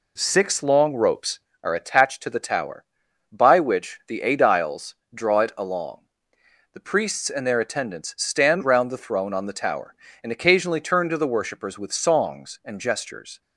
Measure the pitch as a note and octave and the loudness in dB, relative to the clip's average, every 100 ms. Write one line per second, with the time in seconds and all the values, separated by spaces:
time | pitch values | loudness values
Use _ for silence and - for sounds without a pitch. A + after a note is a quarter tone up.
0 | _ - - F3+ G3 - C#3+ C#3 D3+ B2+ | _ -8 0 0 0 -2 2 4 2 2
1 | G2+ - - - _ _ - E2 - C#3 | 2 2 -6 -10 _ _ -6 -6 2 4
2 | C3+ - - A#2 - F#2+ C#2+ - _ _ | 4 0 -6 -6 -2 -4 -4 -12 _ _
3 | _ _ _ G#2+ B2 F3+ C#3 F#2 - - | _ _ _ 4 8 8 4 0 -2 -18
4 | _ A2 A2+ C#3 A#2+ F2+ D#2 D2 - _ | _ -4 -2 4 4 4 0 -6 -14 _
5 | _ G#2+ A2 G#2 A2 - F#2+ F2+ D2+ - | _ -6 2 2 2 -2 -6 -6 -6 -12
6 | _ _ _ _ _ _ _ - - G3 | _ _ _ _ _ _ _ -20 -4 -2
7 | G#3+ - - C#3 B2+ A#2+ A2 D3 A#2+ E2+ | -2 -6 -6 -4 0 0 0 -4 -6 -8
8 | - - - - C#3+ F3 C3+ B2 B2 B2+ | -12 -8 -4 2 2 2 4 2 2 -6
9 | - G2+ G2 F#2+ G2 F#2+ F#2 D2 - _ | -4 -2 -2 -4 -6 -6 -4 -4 -10 _
10 | - - A2+ A#2 F3 F#3 F3 D#3+ - F3+ | -20 -14 -10 -2 2 2 2 -6 -2 -2
11 | E3+ D#3+ D3 A2+ F#2+ G#2 G2 F#2+ G2 - | 0 -2 0 0 -2 -8 -10 -10 -8 -2
12 | - D#3 F#2 C#2 C#2 - - G2+ B2 G#2+ | 2 2 0 -6 -18 -18 -14 -6 -4 -4
13 | - G#1+ - - _ | -6 -16 -18 -20 _